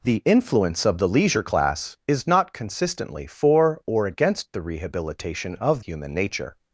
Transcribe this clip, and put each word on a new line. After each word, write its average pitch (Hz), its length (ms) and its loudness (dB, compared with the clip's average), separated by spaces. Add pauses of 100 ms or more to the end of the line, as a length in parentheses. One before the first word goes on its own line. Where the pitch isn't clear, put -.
The 120 220 0
influence 127 600 2
of 98 120 2
the 95 100 2
leisure 127 360 2
class 73 520 -2 (120)
is 139 180 -2
not 180 280 2
consistently 110 760 -6
for 156 580 4
or 107 220 0
against 160 440 -2
the 98 100 -6
rehabilitation 82 960 -6
of 131 260 0
human 73 340 -10
nature. 90 420 -4 (180)